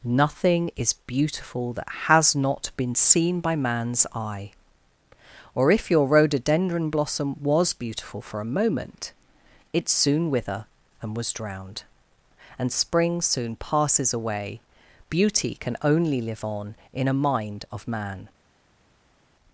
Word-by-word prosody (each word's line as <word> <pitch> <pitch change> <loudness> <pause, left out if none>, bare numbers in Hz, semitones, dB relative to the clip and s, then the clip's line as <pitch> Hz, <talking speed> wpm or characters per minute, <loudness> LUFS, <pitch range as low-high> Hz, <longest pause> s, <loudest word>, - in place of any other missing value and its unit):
Nothing 150 +7 +1
is 120 -4 +1
beautiful 125 -3 -3
that - - -9 0.2
has 160 0 +7
not 140 0 -2
been 125 -3 -4
seen 175 +6 +6
by 165 -1 -1
Man's 120 -3 +1
eye. 105 -2 -8 1.0
Or 130 +4 +3
if 210 -1 +2
your 155 -5 +5
rhododendron 155 +3 +2
blossom 150 -2 -2
was 155 +5 +2
beautiful 110 -3 -9
for 105 - -9
a 105 - -7
moment, 205 - -3 0.6
it 170 0 -1
soon 150 +3 +3
wither 110 -5 -4 0.4
and 110 -1 -8
was 115 - -2
drowned, 100 -2 -10 0.7
and 125 -1 -3
spring 170 +5 +1
soon 120 -9 0
passes 145 -4 +2
away; 110 -1 -6 0.5
beauty 200 +6 +1
can 125 -2 -5
only 150 -3 +2
live 115 -1 -8
on 105 0 -7 0.2
in 130 0 -2
a 135 - +1
mind 120 -7 -2
of 100 - -12
Man. 100 -5 -7
130 Hz, 130 wpm, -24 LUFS, 115-155 Hz, 1.0 s, has